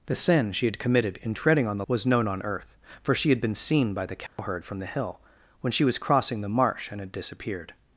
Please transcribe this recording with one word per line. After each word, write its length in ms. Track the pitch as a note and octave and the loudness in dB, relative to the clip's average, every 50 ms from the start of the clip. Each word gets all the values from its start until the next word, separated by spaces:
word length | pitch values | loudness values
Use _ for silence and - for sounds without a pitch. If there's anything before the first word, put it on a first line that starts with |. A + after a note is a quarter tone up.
| _ | _
The 80 | - C3 | -2 0
sin 360 | - - F#3 E3+ D3+ A#2 G#2 | 2 4 4 4 4 2 0
she 140 | F#2+ - B2+ | -2 0 0
had 140 | A2+ G#2 - | -2 -2 0
committed 400 | - B2 B2 B2 A2 G2+ F2 - | 0 2 4 4 2 0 -6 -4
in 140 | - A2+ G#2+ | -6 -6 -4
treading 320 | - - D#3 D#3+ D3+ B2 | 2 4 4 4 4 2
on 100 | G#2+ G2+ | 0 -2
the 80 | G2+ G2 | -4 -2
was 200 | - B2 A2 G2+ | -2 -2 0 2
known 200 | B2+ B2+ A#2+ A2+ | 4 4 4 2
on 140 | G#2 F#2+ F#2+ | 0 -2 -4
earth, 380 | G2+ G#2+ G2+ F2 - - - _ _ - - - | -4 -6 -6 -6 -8 -14 -20 _ _ -20 -20 -6
for 120 | _ - C3 | _ 0 0
she 140 | - - D#3 | 2 4 2
had 100 | C3 A#2+ | 2 2
been 160 | A#2+ A2+ G#2 | 2 -2 -2
seen 380 | - - - D#3 D3+ B2+ G#2+ | -2 0 2 2 2 2 2
by 140 | F#2+ F#2+ F#2+ | 0 -4 -4
the 100 | F#2 F#2+ | -6 -8
cowherd 480 | - - - _ - G#2 G#2+ F#2 F2 - | -12 -12 -12 _ -8 -6 -4 -6 -6 -6
from 140 | - G#2 F#2+ | -8 -8 -8
the 80 | F#2+ | -8
hill, 340 | F2+ - C#3 A#2+ F#2 - - _ _ _ _ _ _ _ _ | -6 -4 -4 -4 -4 -8 -12 _ _ _ _ _ _ _ _
when 120 | - B2+ | -4 -2
she 120 | A2+ - D3+ | 2 4 2
was 140 | B2+ A#2 - | 2 2 0
crossing 420 | - - D3 C3 - - B2 G#2+ | 0 2 2 2 2 0 -4 -4
the 80 | G#2 G2+ | -4 0
marsh 420 | G#2+ B2+ C3 A2+ - - - - | 2 2 2 2 0 -4 -10 -10
and 100 | G#2 G2+ | -10 -10
had 120 | G2 F#2+ | -10 -8
disappeared. 640 | F#2+ G2 F2+ - - - - A#2 G2 F2 E2 - - _ _ _ _ | -8 -6 -6 -6 -8 -8 -8 -6 -6 -6 -8 -14 -20 _ _ _ _